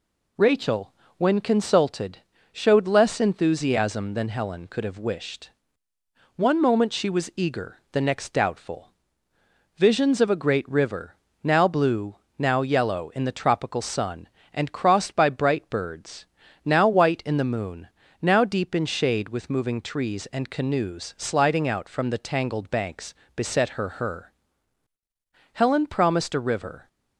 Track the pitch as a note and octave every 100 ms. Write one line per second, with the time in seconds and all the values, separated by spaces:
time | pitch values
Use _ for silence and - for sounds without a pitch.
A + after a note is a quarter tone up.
0 | _ _ _ - G#3+ C#4+ - G#2+ G2 _
1 | _ _ F3+ G3+ - G#3+ - F#3 D3 -
2 | G2 F#2 _ _ _ - A3+ G#3+ F#3 G#3
3 | A3 - G#3+ F3+ E3 D#3+ D3 A#2+ G#2+ G#2+
4 | G2+ G#2 A2 A2+ G#2 F2 F2 - G#2+ F#2+
5 | A2+ F2+ - - - _ _ _ _ _
6 | _ _ _ - A3 D#4+ C#4 A3+ A3+ -
7 | G3+ F3+ E3+ - F3 A#2+ F2+ - _ C#3
8 | C#3 C#3 - C3+ G2 E2 - E2 _ _
9 | _ _ _ _ _ _ _ - G3 A#3
10 | C#4 A#3+ G#3+ F#3 C#3+ C#3 B2+ C#3+ C3+ G2
11 | E2 _ _ _ D#3 D#3 F3+ D#3 C#3 A2+
12 | G2+ G#2 _ - C#3+ C3 C3+ C#3 A#2 F#2
13 | D#2+ C3 B2+ - C#3 A#2+ - A#2+ - -
14 | G2+ E2+ F2 _ _ - D3 - F#3 G3
15 | - - D3+ C3 C#3+ D#3+ _ A2 F2 D#2+
16 | - - - _ _ _ D3+ D#3 G#3+ F#3+
17 | E3 E3+ - D3 B2+ A#2 G2 E2+ F2+ _
18 | _ _ E3+ G3+ A#3 G3 F3+ E3+ D#3 -
19 | C#3 A2+ G#2 A#2 - C3+ B2 A#2 - D3+
20 | A#2+ G2+ - C3+ C3 - C3 C#3 G2+ E2+
21 | - - - D3+ C#3+ D#3+ D3 G2+ - -
22 | B2 A#2 - C#3 B2+ A2 G#2 A#2 F#2+ -
23 | - _ _ - A#2 C#3+ B2 - G2 -
24 | A#2 E2+ - _ _ _ _ _ _ _
25 | _ _ _ _ _ - A#3+ D4 D4+ -
26 | E3+ E3+ - C#3+ B2 A2 - - _ _
27 | _